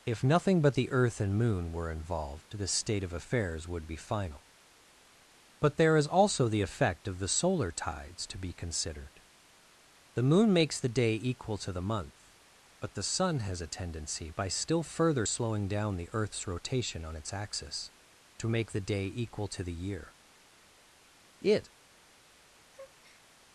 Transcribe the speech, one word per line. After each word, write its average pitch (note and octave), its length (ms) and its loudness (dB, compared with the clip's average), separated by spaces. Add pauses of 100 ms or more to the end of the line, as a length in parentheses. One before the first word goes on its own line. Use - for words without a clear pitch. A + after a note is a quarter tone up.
If A2+ 200 -2
nothing E3+ 400 6
but C#3 140 6
the B2+ 160 2
earth B2 280 4
and G2+ 180 2
moon F#2 360 2
were E2+ 180 -4
involved D#2 680 -6
this G2 140 -2
state G2+ 320 0
of E2+ 80 -6
affairs E2+ 560 -2
would E2+ 180 -6
be D#2+ 120 -8
final. F#2+ 480 -6 (1120)
But D3 160 4
there D#3+ 220 6
is D3+ 100 4
also F3 400 4
the G#2+ 140 2
effect F#2+ 440 0
of F#2 140 -6
the F#2+ 80 -2
solar E3+ 420 0
tides E2 580 -8
to F#2+ 100 -12
be F#2 160 -6
considered. D2+ 680 -8 (920)
The A#2+ 100 2
moon F#3+ 300 8
makes D#3+ 260 4
the C3 80 0
day A2+ 340 2
equal B2 360 -2
to G2 160 -6
the F2 80 -4
month, F#2+ 560 -6 (420)
but - 140 -8
the G2+ 100 -6
sun F3 360 0
has F#2+ 200 -4
a E2 80 -6
tendency, D#2+ 640 -8
by F2 220 -4
still E3 340 0
further D#3 420 2
slowing G#2 460 0
down G#2 260 0
the F2 160 -6
earth's G#2+ 340 -4
rotation F2+ 600 -4
on D#2 100 -10
its - 180 -10
axis, - 600 -8 (460)
to A2+ 100 -2
make A2+ 240 0
the G#2+ 80 -2
day G2 260 -2
equal G#2 400 -4
to - 160 -8
the F2+ 320 -6
year. D#2 220 -14 (1200)
It - 300 2 (1900)